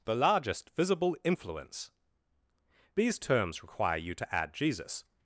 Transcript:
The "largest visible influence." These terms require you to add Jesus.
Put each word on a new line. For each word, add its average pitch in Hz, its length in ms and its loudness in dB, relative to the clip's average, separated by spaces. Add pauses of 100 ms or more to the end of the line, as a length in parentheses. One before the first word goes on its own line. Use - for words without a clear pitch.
The 110 100 0
"largest 135 560 2
visible 180 520 2
influence." 82 680 -4 (1040)
These 226 240 2
terms 104 420 0
require 87 360 0
you 82 180 -6
to - 200 -6
add 80 180 -2
Jesus. - 520 -4 (200)